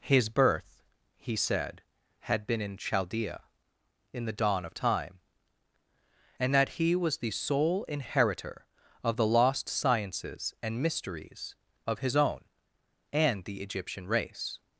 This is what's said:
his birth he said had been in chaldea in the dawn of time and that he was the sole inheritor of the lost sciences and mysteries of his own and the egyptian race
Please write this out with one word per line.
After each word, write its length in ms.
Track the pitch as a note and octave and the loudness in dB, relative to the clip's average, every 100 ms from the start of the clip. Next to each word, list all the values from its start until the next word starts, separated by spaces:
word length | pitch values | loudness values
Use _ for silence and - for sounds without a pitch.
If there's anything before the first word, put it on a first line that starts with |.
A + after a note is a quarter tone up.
his 280 | - C3+ A2+ | 4 4 4
birth 540 | C#3+ C3 D#2+ - _ _ _ _ | 4 4 2 -6 _ _ _ _
he 200 | _ - | _ -6
said 480 | A2 - F#2+ C#2+ - _ _ _ _ | -4 0 -2 -2 -10 _ _ _ _
had 260 | - A2+ G#2 | -2 -2 0
been 140 | A2+ | -2
in 160 | G#2 F#2+ | -2 -6
chaldea 680 | - G2+ F#2 A2+ G2+ - _ _ _ _ _ _ _ | -2 0 0 -2 -4 -6 _ _ _ _ _ _ _
in 120 | B2+ | -6
the 80 | A2+ | -6
dawn 320 | G#2+ G#2+ F#2+ | 0 2 2
of 80 | F2 | -2
time 460 | - B2 G2+ D2+ F2+ _ _ _ _ _ _ _ _ _ _ _ _ | -2 0 0 -2 -14 _ _ _ _ _ _ _ _ _ _ _ _
and 160 | C3 | 2
that 220 | C#3 C3+ - | 4 2 0
he 180 | E3 | 0
was 240 | F3 E3+ - | 2 0 -2
the 120 | A#2 | -4
sole 540 | - - C#3+ D#3 F#3 | -4 0 2 2 0
inheritor 840 | - D3 B2+ C#3 A2+ F2+ - - _ _ _ _ | -4 -6 -2 2 2 2 -8 -12 _ _ _ _
of 140 | A#2 A2+ | -2 2
the 100 | A2 | 4
lost 440 | A#2 B2+ C3+ - | 6 6 2 -6
sciences 840 | - C#3 A#2 G2 - D2 - - _ | -2 2 2 0 -6 -8 -6 -10 _
and 200 | A2+ A2+ | -4 0
mysteries 760 | D#3+ - - E2+ F2 - - - _ _ - | -2 -2 -6 -8 -10 -14 -16 -16 _ _ -4
of 140 | A2 | -2
his 140 | C3 | 0
own 300 | C#3 C#3 C#2+ _ _ _ _ _ _ _ | 2 2 0 _ _ _ _ _ _ _
and 360 | D3+ D#3 G2+ F2+ | 0 2 0 -6
the 160 | G2 | -8
egyptian 440 | G2+ G2 - - F#2 | -4 -4 -6 -8 -2
race 520 | A2 - - - - _ | -2 -2 -8 -10 -10 _